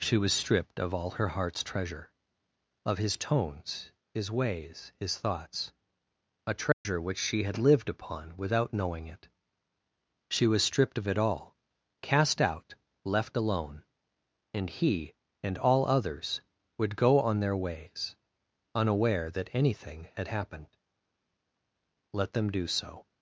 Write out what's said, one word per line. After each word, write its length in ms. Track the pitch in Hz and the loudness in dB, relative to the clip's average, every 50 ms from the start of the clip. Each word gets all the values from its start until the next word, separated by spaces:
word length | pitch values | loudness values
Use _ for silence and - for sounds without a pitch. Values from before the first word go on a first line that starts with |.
She 160 | - - 120 | 2 2 2
was 160 | 107 98 95 - | 4 4 2 0
stripped 460 | - - - 117 92 85 _ _ - | 0 2 2 2 2 2 _ _ -6
of 160 | 92 87 95 | -4 -2 -2
all 160 | 87 87 92 | -4 -4 -4
her 180 | - - 107 92 | -2 -2 -2 -2
heart's 340 | - 95 92 87 - - - | 0 -2 -4 -2 -4 -6 -10
treasure, 460 | - - 101 92 85 78 73 76 _ _ _ _ _ _ _ _ _ _ _ _ _ _ _ _ | -6 -4 -4 -4 -4 -6 -10 -14 _ _ _ _ _ _ _ _ _ _ _ _ _ _ _ _
of 120 | 107 101 | -2 -2
his 180 | 90 107 104 - | 0 0 -2 -2
tones, 760 | - - - 151 139 95 76 71 73 - - - - - - _ _ _ _ | -4 -2 0 2 2 2 0 -6 -10 -12 -12 -12 -12 -12 -18 _ _ _ _
his 220 | _ 110 101 101 | _ -6 -4 -2
ways, 600 | 110 123 131 117 92 82 78 80 82 - - - _ _ | -2 -2 -2 -2 -2 -6 -8 -12 -16 -18 -20 -20 _ _
his 160 | 98 92 - | -6 -6 -6
thoughts, 560 | - - 110 101 82 82 - - - - - _ _ _ _ _ _ _ _ _ _ _ _ _ _ _ | -2 -2 -2 -2 -2 -6 -10 -10 -10 -10 -10 _ _ _ _ _ _ _ _ _ _ _ _ _ _ _
a 80 | 117 104 | -6 -6
treasure 440 | - - - - _ _ 104 92 85 | -4 0 0 0 _ _ -4 -4 -2
which 200 | 82 90 92 - | -2 -4 -4 -4
she 240 | - - - 110 95 | -4 -2 -2 -2 -2
had 160 | 101 98 110 | -2 -2 4
lived 280 | 117 139 147 131 - | 6 6 6 6 4
upon 480 | 87 80 - - - 87 80 80 82 85 | -6 -8 -8 -10 -10 -10 -10 -10 -14 -8
without 380 | 92 98 95 113 113 120 - - | -6 -2 0 2 0 0 0 -2
knowing 320 | 104 95 87 85 82 80 | -2 -2 -2 -4 -6 -8
it; 240 | 80 82 - - _ _ _ _ _ _ _ _ _ _ _ _ _ _ _ _ _ _ _ _ | -12 -14 -16 -20 _ _ _ _ _ _ _ _ _ _ _ _ _ _ _ _ _ _ _ _
she 200 | _ - - 123 | _ 0 2 4
was 160 | 113 110 104 - | 4 4 4 2
stripped 340 | - - - 131 - _ | 2 4 2 2 2 _
of 100 | 120 101 | -4 -2
it 120 | 104 95 104 | -2 0 2
all 360 | 110 110 92 - - - _ _ _ _ _ _ _ _ _ _ | 2 0 0 -2 -6 -16 _ _ _ _ _ _ _ _ _ _
cast 400 | - - 139 143 156 147 - - | 0 2 4 4 4 4 2 2
out 320 | 139 90 80 82 _ _ - _ _ _ _ _ _ | 2 0 0 -4 _ _ -20 _ _ _ _ _ _
left 320 | 98 98 107 107 - - | 0 0 0 0 0 -2
alone 480 | 120 110 110 98 87 78 76 73 76 - _ _ _ _ _ _ _ _ _ _ _ _ _ - | 0 0 2 0 0 -2 -4 -10 -16 -18 _ _ _ _ _ _ _ _ _ _ _ _ _ -4
and 160 | 104 95 90 | -4 -4 -4
he 420 | - - 170 156 104 85 76 78 _ _ _ _ _ _ | -2 0 2 2 2 0 -2 -8 _ _ _ _ _ _
and 160 | - 101 92 | -4 -4 -4
all 300 | - - 127 127 135 135 | 2 4 4 4 4 4
others 540 | - 135 135 104 85 73 73 - - - - _ _ _ _ _ _ _ | 4 2 2 2 -2 -6 -6 -6 -8 -8 -8 _ _ _ _ _ _ _
would 180 | - 110 101 104 | -2 -2 -2 2
go 240 | - 120 123 139 139 | 4 6 6 6 6
on 200 | 127 113 107 104 | 4 2 2 2
their 180 | 101 101 98 | 2 2 0
ways, 580 | 98 92 87 82 78 80 - _ - - - - _ _ _ _ _ _ _ _ _ _ _ _ | 0 -2 -4 -4 -8 -12 -16 _ -12 -12 -12 -12 _ _ _ _ _ _ _ _ _ _ _ _
unaware 560 | 113 113 110 104 101 113 117 104 87 82 80 | 2 4 4 4 4 4 4 2 2 0 -2
that 180 | 80 95 92 - | -2 -4 -4 -2
anything 580 | - 123 143 139 107 - - 85 80 80 82 - _ | 0 2 2 2 2 0 -8 -14 -12 -12 -14 -12 _
had 140 | - 95 | -8 -6
happened! 500 | - 113 107 98 _ - 78 76 _ _ _ _ _ _ _ _ _ _ _ _ _ _ _ _ _ _ _ _ _ _ _ _ _ _ _ _ _ - | -4 -2 -4 -4 _ -8 -14 -14 _ _ _ _ _ _ _ _ _ _ _ _ _ _ _ _ _ _ _ _ _ _ _ _ _ _ _ _ _ -2
Let 200 | 101 98 - - | -2 -2 0 0
them 180 | 117 107 104 | 0 0 2
do 160 | 98 95 87 | 0 -2 -2
so. 400 | 82 - - - - 80 82 - _ _ _ | -2 -4 -4 -6 -8 -16 -16 -20 _ _ _